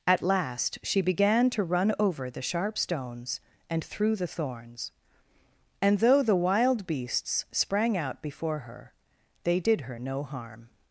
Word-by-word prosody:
At 185 0 +5
last 170 -10 0
she 195 - +2
began 200 +7 +4
to 215 -4 0
run 180 +4 +2
over 155 -12 0
the - - -8
sharp 180 +10 -2
stones 125 -7 -3 0.3
and 165 -1 -1
through 215 +1 0
the 180 -4 -3
thorns, 120 -7 -7 0.9
and 200 0 +4
though 265 +5 +6
the 215 -6 +4
wild 205 +4 +2
beasts 130 -7 -1
sprang 210 +1 +2
out 140 -7 -4
before 155 +1 -4
her, 125 -1 -14 0.5
they 175 +1 +2
did 220 +2 +2
her 125 -2 -9
no 135 +3 -4
harm. 115 -4 -10
175 Hz, 155 wpm, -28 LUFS, 130-205 Hz, 0.9 s, though